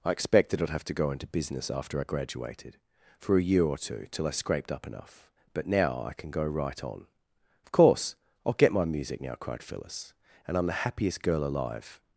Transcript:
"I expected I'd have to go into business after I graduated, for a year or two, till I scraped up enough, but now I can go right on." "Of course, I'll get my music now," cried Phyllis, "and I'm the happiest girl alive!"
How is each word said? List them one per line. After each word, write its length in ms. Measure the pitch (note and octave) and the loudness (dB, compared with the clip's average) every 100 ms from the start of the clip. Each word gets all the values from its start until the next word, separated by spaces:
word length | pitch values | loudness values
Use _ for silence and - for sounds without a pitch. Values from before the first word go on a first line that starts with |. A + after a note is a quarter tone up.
"I 80 | F2 | 0
expected 500 | F2+ - G#2+ - D#2 | -2 4 4 6 -2
I'd 80 | D#2+ | -2
have 140 | D#2 | -4
to 80 | - | -6
go 180 | D2 D2 | -2 -2
into 160 | C#2 - | -2 -4
business 420 | F2 D2 C2+ - | -4 -4 -6 -6
after 320 | C2 - D2+ | -6 -4 -6
I 40 | |
graduated, 760 | C2+ D2+ B1+ B1 A#1 - - - _ _ _ _ | -4 -6 -6 -8 -10 -10 -18 -20 _ _ _ _
for 180 | - F#2+ | 2 4
a 60 | |
year 220 | F2+ F#2 | 6 4
or 120 | D#2+ C#2 | 4 0
two, 300 | - A1 G#1 | -6 -10 -10
till 160 | - D#2 | -4 -4
I 40 | |
scraped 400 | - - D2+ - | -4 -2 -2 -2
up 160 | D2 - | -8 -8
enough, 420 | G#1 - - _ _ _ | -14 -16 -20 _ _ _
but 140 | D#2 F2+ | -6 0
now 360 | G2 D#2+ B1 | 2 2 0
I 80 | A1+ | -8
can 180 | - D#2 | -10 -6
go 140 | D#2+ | -2
right 360 | D#2 D2+ C#2 - | -2 -2 -4 -6
on." 240 | C2 G1+ - _ _ _ _ _ | -10 -10 -16 _ _ _ _ _
"Of 80 | - | 0
course, 420 | - D#3 D2 - - _ _ | 8 8 8 -4 -10 _ _
I'll 80 | - | -4
get 180 | - C#3+ | 4 4
my 140 | G2 | 6
music 360 | E2 D2+ C2 C2+ | 0 -2 -4 -8
now," 140 | C2 | -8
cried 300 | A#1 - A#1+ | -8 -8 -8
Phyllis, 500 | - G1+ - - - _ _ - - | -10 -12 -10 -14 -14 _ _ -18 -4
"and 80 | F2+ | -2
I'm 120 | F2 | 0
the 180 | E2+ C3 | -2 -6
happiest 380 | - G2 - | -2 -2 0
girl 200 | F#2 D#2+ | 0 0
alive!" 560 | C#2+ C#2+ B1 A1+ - - _ | 0 -2 -4 -8 -12 -20 _